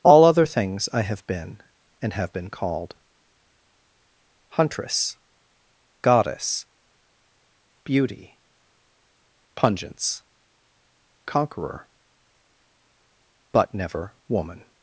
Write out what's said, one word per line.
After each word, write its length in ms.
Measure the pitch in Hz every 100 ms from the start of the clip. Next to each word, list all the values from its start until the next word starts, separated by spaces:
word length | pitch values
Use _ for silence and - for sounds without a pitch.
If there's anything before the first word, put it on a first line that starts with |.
All 200 | 135 151
other 240 | 165 165 151
things 420 | - 98 98 -
I 100 | 120
have 240 | 95 104 -
been, 340 | 92 80 101 - _ _ _
and 120 | 113
have 200 | 101 87
been 160 | 90 87
called 460 | - 95 82 87 - _ _ _ _ _ _ _ _ _ _ _ _ _ _ _
'Huntress,' 680 | - 156 - - - - - _ _ _ _ _ _ _ _
'Goddess,' 640 | 127 120 95 - - - - _ _ _ _ _ _ _ _ _ _ _
'Beauty,' 560 | - 135 127 107 - _ _ _ _ _ _ _ _ _ _ _ _ -
'Pungence,' 680 | 123 98 - - - - _ _ _ _ _ _ _ _ _ _ -
'Conqueror,' 600 | 147 147 - 76 - - _ _ _ _ _ _ _ _ _ _ _ _ _ _ _ _
but 240 | 113 - 98
never 380 | 90 80 95 _ -
'Woman.' 380 | 110 80 87 - _